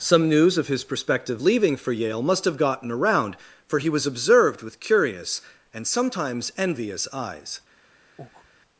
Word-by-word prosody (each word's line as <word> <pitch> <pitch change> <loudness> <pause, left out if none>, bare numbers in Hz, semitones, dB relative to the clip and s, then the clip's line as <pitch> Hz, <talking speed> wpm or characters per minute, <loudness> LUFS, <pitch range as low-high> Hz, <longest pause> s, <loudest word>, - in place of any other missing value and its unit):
Some 165 -2 +5
news 160 +4 +5
of 155 - 0
his 135 -3 -2
prospective 125 -3 -3
leaving 210 - +3
for 130 - -6
Yale 115 0 -3
must 185 +4 +1
have 185 - +1
gotten 135 -5 -1
around, 115 - +1 0.3
for 150 - 0
he 160 +3 -1
was 150 -3 0
observed 440 - +4
with - - -14
curious, 455 +1 0 0.3
and - - -11
sometimes 170 - -2
envious 135 - -3
eyes. - - -9
150 Hz, 150 wpm, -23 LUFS, 125-190 Hz, 0.3 s, Some